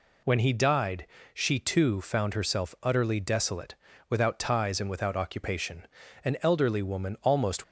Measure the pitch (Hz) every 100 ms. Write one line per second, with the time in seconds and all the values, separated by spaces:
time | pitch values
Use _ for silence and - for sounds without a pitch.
0 | _ _ - 123 131 113 131 147 101 92
1 | - - - - - 135 - 175 147 98
2 | - 113 104 104 95 104 90 - 127 127
3 | 117 110 95 110 - 90 90 - - -
4 | _ 113 113 - - 120 101 92 98 92
5 | 101 92 90 - - 90 - 87 - -
6 | - - 131 139 160 170 131 107 95 95
7 | 95 107 127 143 107 87 -